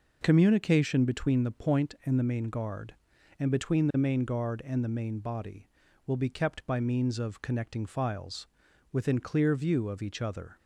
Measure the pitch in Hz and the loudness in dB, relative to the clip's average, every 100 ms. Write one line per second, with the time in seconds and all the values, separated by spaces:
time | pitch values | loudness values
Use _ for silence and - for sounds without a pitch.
0 | _ _ - 160 190 214 - 156 143 135 | _ _ 4 8 8 4 4 2 4 2
1 | 127 120 147 127 120 - - 143 143 - | 2 0 2 2 0 -2 0 2 0 -4
2 | - 131 123 120 113 117 110 101 110 - | 0 0 2 -2 -4 -4 -6 -8 -12 -16
3 | _ _ _ _ 139 131 - 160 151 135 | _ _ _ _ 0 0 2 2 4 2
4 | 139 131 123 120 117 117 123 127 117 113 | 2 2 0 -2 -2 -4 -4 -2 -2 -2
5 | 113 110 113 117 104 98 - _ _ _ | -4 -4 -6 -8 -8 -14 -20 _ _ _
6 | - 127 131 - 160 - - 123 120 123 | -6 -2 -2 0 -4 -4 -4 -2 0 0
7 | 127 113 117 101 - 120 113 113 104 - | 0 -2 -6 -6 -4 -4 -4 -6 -6 -4
8 | 127 98 90 - - _ _ _ _ 131 | -4 -4 -10 -14 -16 _ _ _ _ -2
9 | 143 127 - 156 151 143 156 151 107 101 | 0 0 0 2 2 2 0 0 0 -6
10 | 104 - 113 95 85 - | -8 -4 -6 -6 -12 -18